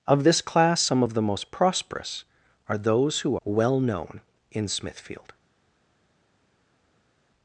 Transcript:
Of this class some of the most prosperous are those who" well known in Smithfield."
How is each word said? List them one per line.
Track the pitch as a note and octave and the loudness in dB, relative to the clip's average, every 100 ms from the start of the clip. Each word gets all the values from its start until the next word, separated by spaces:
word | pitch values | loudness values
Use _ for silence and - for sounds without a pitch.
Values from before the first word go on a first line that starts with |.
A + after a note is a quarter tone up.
| - | 2
Of | C#3+ | 4
this | C#3+ E3 | 4 2
class | - E3 E3 E3+ | 0 2 4 2
some | - B2+ | 0 2
of | A#2+ | 2
the | A2+ | 0
most | G#2+ G2 - | 0 -2 -6
prosperous | - F#3 F3+ - - - - - _ _ _ - | 0 0 0 -8 -12 -10 -14 -16 _ _ _ -6
are | G#2+ | -2
those | A2 A2+ D3 - | 2 2 2 -2
who" | D3+ G#2 | -2 -2
well | G2+ G#2 A#2 C3+ | -2 0 2 2
known | B2+ F#2+ E2 G2 _ _ _ | 0 -2 -8 -16 _ _ _
in | A2 G2+ | -6 -4
Smithfield." | - F2+ - - - - _ _ _ _ _ _ _ _ _ _ _ _ _ _ _ _ _ _ _ _ _ | -6 -8 -14 -16 -16 -16 _ _ _ _ _ _ _ _ _ _ _ _ _ _ _ _ _ _ _ _ _